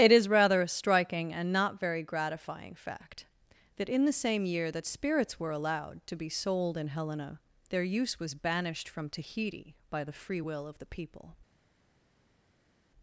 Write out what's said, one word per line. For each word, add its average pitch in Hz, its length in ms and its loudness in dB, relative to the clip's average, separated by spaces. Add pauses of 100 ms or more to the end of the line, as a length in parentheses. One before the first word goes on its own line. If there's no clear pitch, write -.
It 220 100 10
is 233 160 10
rather 202 360 6
a 175 40 0
striking 175 640 2
and 170 220 -2
not 190 260 0
very 165 220 -2
gratifying 156 720 -6
fact, - 540 -14 (500)
that 202 100 -4
in 262 180 4
the 294 60 4
same 214 360 0
year 170 240 0
that 160 160 -6
spirits 285 520 0
were 160 120 -4
allowed 151 560 -4
to - 80 -8
be 160 120 -8
sold 180 480 -2
in 156 120 -4
Helena, 151 520 -6 (300)
their 180 140 0
use 214 360 -2
was 156 140 -6
banished 165 560 -4
from 151 200 -8
Tahiti - 680 -8 (160)
by 151 120 -4
the 143 80 -8
free 180 300 -6
will 151 260 -6
of 151 120 -14
the - 80 -16
people. - 500 -12 (1700)